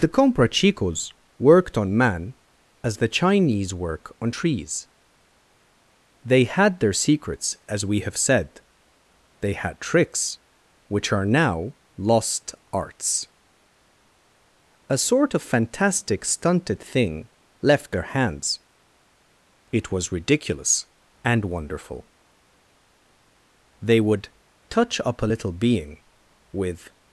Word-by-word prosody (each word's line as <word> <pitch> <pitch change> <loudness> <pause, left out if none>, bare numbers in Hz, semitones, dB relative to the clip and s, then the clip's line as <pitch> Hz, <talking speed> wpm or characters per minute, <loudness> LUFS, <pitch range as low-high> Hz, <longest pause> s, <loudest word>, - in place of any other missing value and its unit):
The 165 +5 +1
Comprachicos 195 - +3 0.2
worked 165 +3 +6
on 100 -2 0
man 110 -4 +1 0.5
as 110 -3 -3
the 115 - +1
Chinese 135 - +2
work 90 -4 -8
on 115 +1 -2
trees. 140 - -3 1.4
They 130 +1 +6
had 190 - +3
their 105 -3 +2
secrets, 150 - 0
as 105 -1 -3
we 105 +1 0
have - - -7
said; - - +2 0.8
they - - -2
had - - -7
tricks - - +1 0.5
which 105 0 -2
are 100 -3 +1
now 110 - +2 0.2
lost 115 +3 +1 0.2
arts. - - -2 1.6
A 135 - +1
sort 260 - +3
of - - 0
fantastic 155 - 0
stunted 175 +1 0
thing 90 - -2 0.3
left - - +3
their - - -5
hands; 70 -1 -1 1.1
it - - -2
was 90 -1 -3
ridiculous 140 - +1 0.4
and 120 -2 +3
wonderful. 85 -6 -9 1.8
They 115 +1 +5
would 105 -2 +1 0.4
touch 235 +1 +1
up 125 -2 -4
a 110 - +1
little 110 -4 -3
being 85 - -1 0.5
with 90 -2 -6
115 Hz, 110 wpm, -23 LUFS, 95-150 Hz, 1.8 s, worked